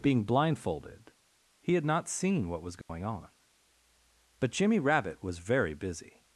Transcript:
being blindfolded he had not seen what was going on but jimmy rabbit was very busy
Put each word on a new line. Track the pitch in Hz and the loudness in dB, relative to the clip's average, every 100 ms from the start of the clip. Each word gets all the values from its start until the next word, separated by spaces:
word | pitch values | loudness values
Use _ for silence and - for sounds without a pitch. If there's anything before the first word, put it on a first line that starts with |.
being | 143 127 | 4 2
blindfolded | 104 127 160 151 95 76 - - - _ _ _ _ _ | 4 4 4 2 -2 -4 -8 -18 -20 _ _ _ _ _
he | - | 0
had | 175 | 0
not | 147 165 - | 2 0 -2
seen | - 185 190 87 | -2 0 0 0
what | 85 | -4
was | 87 | -8
going | 85 - 85 | -12 -10 -6
on | 101 101 - _ _ _ _ _ _ _ _ _ _ _ | -6 -6 -12 _ _ _ _ _ _ _ _ _ _ _
but | 127 | -4
jimmy | - 202 220 | 2 2 4
rabbit | 135 151 98 - | 4 2 0 -6
was | 95 85 | -8 -8
very | 87 135 92 | 0 2 2
busy | 73 95 - - - _ | -2 -8 -8 -12 -20 _